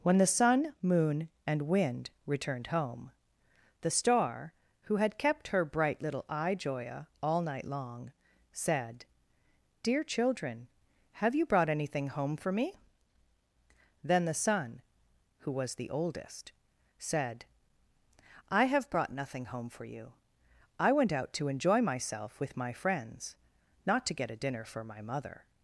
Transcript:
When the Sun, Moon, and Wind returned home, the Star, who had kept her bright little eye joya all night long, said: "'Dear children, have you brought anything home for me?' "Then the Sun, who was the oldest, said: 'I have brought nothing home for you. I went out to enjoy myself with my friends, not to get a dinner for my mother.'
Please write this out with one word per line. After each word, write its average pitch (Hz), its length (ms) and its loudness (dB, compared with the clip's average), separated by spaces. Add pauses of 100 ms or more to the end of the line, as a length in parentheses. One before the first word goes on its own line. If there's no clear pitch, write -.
When 180 140 6
the 190 80 8
Sun, 254 560 4
Moon, 160 480 2 (160)
and 147 220 -2
Wind 135 440 0 (140)
returned 139 420 -4
home, 127 440 -4 (680)
the 165 80 0
Star, 156 640 2 (300)
who 214 120 0
had 208 220 0
kept 302 320 0
her 180 160 2
bright 151 360 0
little 139 280 -4
eye 160 260 0
joya 131 520 -6 (140)
all 160 200 2
night 147 240 -4
long, 123 480 -8 (400)
said: 123 500 -2 (800)
"'Dear 269 200 2
children, 156 680 -2 (440)
have 240 220 2
you 330 100 2
brought 175 220 6
anything 147 400 0
home 147 300 -2
for - 120 -4
me?' 247 300 -2 (1200)
"Then 175 220 4
the 160 100 0
Sun, 147 480 -2 (580)
who 147 120 -4
was 131 240 -4
the 123 140 -8
oldest, - 640 -6 (440)
said: 123 460 -4 (1080)
'I 208 160 6
have 269 240 0
brought 170 220 0
nothing 131 340 -8
home 120 220 -6
for - 160 -12
you. 113 300 -12 (680)
I 214 140 4
went 262 180 4
out 135 220 -2
to 147 160 -2
enjoy 175 320 4
myself 120 580 -4
with 135 160 -4
my 123 160 -4
friends, 123 640 -4 (500)
not 226 200 2
to 175 80 -4
get 127 180 -4
a 110 60 -10
dinner 127 260 -4
for 110 220 -10
my 107 160 -12
mother.' 113 420 -6 (200)